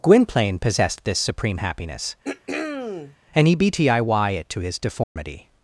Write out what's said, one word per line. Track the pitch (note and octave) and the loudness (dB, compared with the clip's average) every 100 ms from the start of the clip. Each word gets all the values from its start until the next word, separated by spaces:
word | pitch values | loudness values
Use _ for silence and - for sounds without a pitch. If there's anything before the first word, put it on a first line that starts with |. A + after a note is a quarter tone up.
Gwynplaine | D#3+ A3+ A#3+ - G2+ F#2 | 8 6 6 2 0 0
possessed | A#2+ G2+ F2+ - | -2 2 0 0
this | - F#2+ | -4 -2
supreme | - - A2+ F2+ | -4 -4 -4 -2
happiness, | F#2 E2+ E2+ B1+ - - C4 - - D4 D#4 C#4 A#3+ F3+ C#3+ - _ | -4 -6 -8 -8 -10 -10 -12 -12 -8 -8 -6 -8 -8 -10 -12 -20 _
and | D#3 D3+ | 4 4
he | |
btiy | E3+ G3 F3+ C#3+ A#2 A#2 G#2+ G2+ | 4 2 2 2 2 2 0 0
it | F#2+ - | -2 -6
to | - | -6
his | F2+ - | -6 -4
deformity. | - - - D#2+ D2+ C#2 _ _ | -6 -4 -8 -6 -10 -14 _ _